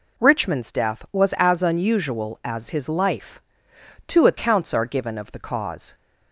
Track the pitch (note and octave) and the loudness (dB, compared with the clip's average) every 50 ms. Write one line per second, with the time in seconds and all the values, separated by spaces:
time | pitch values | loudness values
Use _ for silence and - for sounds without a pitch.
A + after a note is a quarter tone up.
0 | _ _ _ _ A3+ C4+ D4+ - - - D#3 B2+ A#2 - - B2+ A2+ A2 A2 - | _ _ _ _ 4 4 4 4 2 -2 -2 -4 -4 -4 -4 -2 -2 -2 -4 -6
1 | - _ - F#3+ G3 F#3 - - F3+ F3+ F3+ D#3+ F3+ E3+ E3 E3+ F3+ G#3+ A#3 G#3 | -12 _ 2 2 2 2 2 2 2 2 2 2 2 0 0 0 0 0 0 0
2 | D#3+ C#3+ A#2+ A2+ G#2+ G#2+ A2 - - B2 A#2 A2+ A2 - - D3+ B2+ - D#3 E3+ | -2 -2 -4 -4 -6 -6 -8 -8 -8 -6 -6 -6 -6 -4 -6 -6 -4 -4 -2 0
3 | F#3+ G3 C#3+ G2+ - - - - _ _ _ _ _ _ _ - - - - - | 0 0 -2 -4 -8 -18 -20 -20 _ _ _ _ _ _ _ -20 -20 -20 -20 -16
4 | - - - E4+ D4 G3 - - - - A3 G2+ E3 - - A#2 A#2 B2 - C3+ | -8 2 4 6 6 6 4 4 0 0 0 0 0 0 -2 -2 -2 0 -4 -4
5 | A#2+ A#2 A2 A2 G#2 - - - - - B2+ A2+ G#2 F#2 E2 D#2 - - - _ | -4 -4 -6 -6 -8 -10 -12 -12 -8 -6 -6 -6 -4 -6 -8 -8 -8 -10 -10 _
6 | _ _ _ _ _ _ | _ _ _ _ _ _